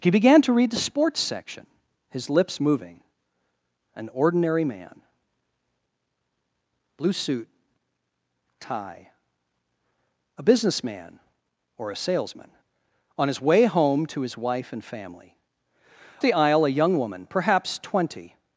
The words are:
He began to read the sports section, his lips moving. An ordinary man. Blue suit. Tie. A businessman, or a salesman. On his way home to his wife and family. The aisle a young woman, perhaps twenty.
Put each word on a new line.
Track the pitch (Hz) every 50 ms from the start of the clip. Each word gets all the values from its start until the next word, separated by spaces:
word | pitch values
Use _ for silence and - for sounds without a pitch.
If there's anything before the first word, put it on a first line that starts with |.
He | - 180
began | 175 220 196 254 285 320
to | 269 -
read | 240 233 247 226
the | 240
sports | - - - _ 285 302 330 311 -
section, | - - 117 95 - - - - - _ _ _ _ _ _ _ _ _
his | - 131 120
lips | - 143 165 185 - - -
moving. | 147 147 147 123 92 87 85 87 _ _ _ _ _ _ _ _ _ _ _ _ _ _ _ _ _ _ _
An | 110 113 110 117
ordinary | 131 143 170 170 175 170 160 160 165 160
man. | 143 110 92 87 - - - _ _ _ _ _ _ _ _ _ _ _ _ _ _ _ _ _ _ _ _ _ _ _ _ _ _ _ _ _ _ _ _ _ _ _ _ _ _ _
Blue | _ 143 190
suit. | 190 - - - 139 117 113 _ _ _ _ _ _ _ _ _ _ _ _ _ _ _ _ _ _ _ _ _ _ _
Tie. | - - 127 110 101 95 85 - - _ _ _ _ _ _ _ _ _ _ _ _ _ _ _ _ _ _ _ _ _ _ _ _ _ _ -
A |
businessman, | 143 180 254 226 220 196 - - - 120 104 92 85 87 87 - _ _ _ _ _ _ _ _ _ _ _
or | - 117 104
a | 98
salesman. | - - 180 185 160 110 95 - - - - _ _ _ _ _ _ _ _ _ _ _ _ _ -
On | 143 139
his | 127 -
way | 127 147 165 208 247
home | 214 151 180 151 143 139 143 160
to | 151 - 151
his | 131 120 - 117
wife | 113 123 123 127 123 -
and | - 113
family. | - - - 110 98 92 87 87 95 90 _ _ _ _ _ _ _ _ _ _ _ _ _ - - - - -
The | - 254 -
aisle | 165 151 147 151 156 156
a | 139
young | 135 143 156 175 190
woman, | 151 123 107 95 90 90
perhaps | _ - 190 165 214 196 185 - - - -
twenty. | - - - 196 170 - - 101 85 87 _ _ _ _ _